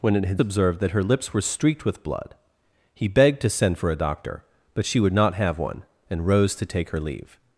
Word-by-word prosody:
When 110 -3 +3
it 100 -1 +1
had 95 0 0
observed 95 -4 +1
that 95 - 0
her 105 -3 0
lips 130 +5 0
were 105 - 0
streaked 150 +8 0
with - - -3
blood. - - -8 0.6
He - - -3
begged 140 +7 +6
to 110 - +2
send 95 -4 +1
for 85 - -1
a 80 - -2
doctor, 75 -3 -5 0.3
but - - -2
she - - +1
would 100 -5 +3
not 105 -1 +4
have 90 -5 -1
one, - - -6 0.3
and 85 +1 -4
rose 100 0 +4
to - - -5
take 85 -3 -4
her 80 - -4
leave. 75 -3 -10
100 Hz, 240 wpm, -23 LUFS, 85-110 Hz, 0.6 s, begged